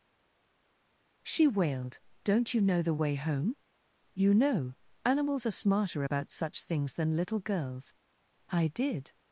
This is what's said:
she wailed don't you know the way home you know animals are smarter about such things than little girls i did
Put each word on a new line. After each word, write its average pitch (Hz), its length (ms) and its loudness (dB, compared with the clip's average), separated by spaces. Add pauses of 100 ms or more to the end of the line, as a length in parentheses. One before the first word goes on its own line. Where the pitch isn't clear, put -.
(1200)
she - 240 2
wailed 147 540 0 (240)
don't 226 300 2
you 233 60 4
know 185 220 4
the 160 120 2
way 147 200 0
home 147 420 -2 (580)
you 196 180 4
know 202 420 2 (300)
animals 277 420 0
are 214 160 -2
smarter 196 420 0
about 139 280 -2
such - 320 -6
things 143 320 -4
than 160 220 0
little 175 240 -2
girls 139 540 -4 (540)
i 165 200 2
did 202 440 -4 (200)